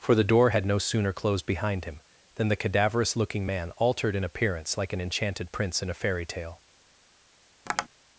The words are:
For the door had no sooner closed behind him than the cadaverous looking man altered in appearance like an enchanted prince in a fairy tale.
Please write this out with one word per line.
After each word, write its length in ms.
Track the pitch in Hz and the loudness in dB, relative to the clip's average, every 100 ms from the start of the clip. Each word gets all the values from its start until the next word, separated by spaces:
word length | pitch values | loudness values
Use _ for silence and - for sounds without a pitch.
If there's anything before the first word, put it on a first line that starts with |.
For 140 | - | 4
the 160 | 110 101 | 4 6
door 180 | 113 123 | 6 6
had 180 | 110 98 | 4 2
no 120 | 101 | 0
sooner 340 | - 113 98 | 2 0 0
closed 340 | - 107 101 - | 0 0 0 -2
behind 380 | 85 107 95 | -2 -2 -2
him 180 | - 78 _ _ _ - | -6 -12 _ _ _ -4
than 120 | 110 | 0
the 80 | 104 | 0
cadaverous 600 | 110 98 107 117 110 117 | 0 2 2 2 0 0
looking 320 | 107 104 95 | -2 -2 -2
man 240 | 95 85 - | -4 -6 0
altered 360 | 120 127 110 | 0 2 -2
in 100 | 98 | -2
appearance 520 | 92 - 110 85 78 - | -4 -2 -2 -2 -4 -4
like 160 | 95 | -4
an 80 | 95 | -4
enchanted 520 | 90 - 104 92 90 | -4 -2 -4 -4 -8
prince 300 | - 98 - | -4 -4 -2
in 60 | 92 | -4
a 60 | |
fairy 320 | 87 107 90 85 | -2 -2 -2 -4
tale. 340 | 92 82 82 _ _ _ _ _ _ _ _ _ _ - - - _ _ | -8 -10 -14 _ _ _ _ _ _ _ _ _ _ -6 -6 -6 _ _